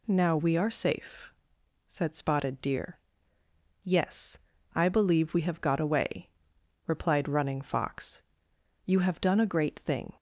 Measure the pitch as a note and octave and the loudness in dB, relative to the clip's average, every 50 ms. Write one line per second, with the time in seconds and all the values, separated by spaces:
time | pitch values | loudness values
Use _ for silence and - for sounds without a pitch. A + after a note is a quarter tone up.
0 | _ - G3 F#3 F3+ E3+ E3 D3+ D#3+ E3 E3 E3 F#3+ A3+ - - - E3 - - | _ 0 2 4 4 4 2 2 2 2 2 2 0 0 -2 0 0 0 0 0
1 | - - - - - - _ _ _ _ _ _ _ _ _ _ _ _ - - | -6 -16 -20 -20 -20 -20 _ _ _ _ _ _ _ _ _ _ _ _ -6 -4
2 | F3 D3+ - - - - D3 D3 C#3+ C3+ C3+ - - C#3 C3+ - - - - _ | -4 -4 -4 -4 -2 -2 0 0 0 -2 -6 -4 -4 -2 -2 -2 -4 -8 -12 _
3 | _ _ _ _ _ _ _ _ _ _ _ _ _ _ _ _ _ F#3 F3+ F3 | _ _ _ _ _ _ _ _ _ _ _ _ _ _ _ _ _ 0 2 2
4 | - - - - - - - - _ _ _ _ _ _ - E3 E3+ F3+ F#3 A3 | 0 0 -8 -14 -14 -14 -16 -18 _ _ _ _ _ _ -2 0 2 2 4 2
5 | G#3 F#3 E3+ D#3+ D#3+ D#3 - E3+ D3+ F3 E3 - - D3+ C3+ C#3+ D#3 D3 D3+ C#3 | 4 4 4 4 2 2 0 -2 0 -2 -6 -2 0 0 0 0 0 0 2 0
6 | - - - - - _ _ _ _ _ _ _ _ _ _ _ _ - D#3+ D#3 | 0 -2 -4 -10 -12 _ _ _ _ _ _ _ _ _ _ _ _ -4 -4 -2
7 | - F3 D3+ C#3+ C#3+ - C#3 D3 C#3+ C#3 C3+ C3+ C#3 - - B2 - - - - | 0 0 2 2 0 0 0 0 0 -2 -4 -6 -6 -4 -2 -2 -2 -4 -8 -10
8 | - - - - _ _ _ _ _ _ _ _ _ _ _ _ _ - F#3 F#3+ | -12 -12 -12 -14 _ _ _ _ _ _ _ _ _ _ _ _ _ 0 0 2
9 | F3+ F#3 E3+ - - F#3 F#3+ G#3+ A3+ F#3+ - E3 D#3 - - - _ - C#3+ - | 2 0 -2 0 0 2 2 2 2 2 2 0 0 0 -4 -6 _ -4 -4 -2
10 | - - - _ | -4 -10 -14 _